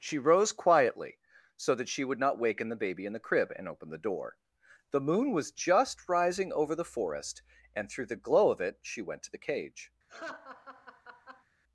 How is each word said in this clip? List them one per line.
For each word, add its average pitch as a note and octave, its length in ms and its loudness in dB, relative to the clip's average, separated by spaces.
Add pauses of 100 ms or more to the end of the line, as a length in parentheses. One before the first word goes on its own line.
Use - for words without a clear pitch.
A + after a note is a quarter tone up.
She - 140 -6
rose E3 340 6
quietly, C3 680 4 (360)
so - 200 2
that A#2 120 -6
she - 160 -4
would B2+ 160 -2
not C3+ 200 0
waken A2+ 300 0
the A#2 60 -4
baby F#2+ 300 -4
in G2+ 80 -6
the A2+ 60 -8
crib, - 360 0
and F#2 120 -10
opened D#2+ 260 -12
the D#2+ 60 -10
door. D#2 400 -6 (500)
The C#3+ 100 0
moon F#3 320 0
was E3 200 -2
just - 580 0
rising F3+ 420 0
over D3+ 240 0
the E3+ 80 -4
forest D#2+ 600 -6 (320)
and G#2 120 -4
through A#2+ 200 -8
the A#2 80 -4
glow D#3+ 340 4
of G2+ 100 0
it F2+ 220 -2
she - 220 -12
went D#2+ 200 -8
to - 80 -16
the - 60 -12
cage. - 560 -8 (1800)